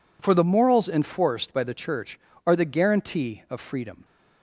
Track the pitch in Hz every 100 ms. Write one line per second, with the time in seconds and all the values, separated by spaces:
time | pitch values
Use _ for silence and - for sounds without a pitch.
0 | _ _ - 180 170 202 254 240 - 160
1 | - - 165 117 - 135 120 120 - 135
2 | 101 - _ _ - 170 165 147 196 208
3 | - 175 123 104 _ 123 - 135 110 85
4 | - _ _ _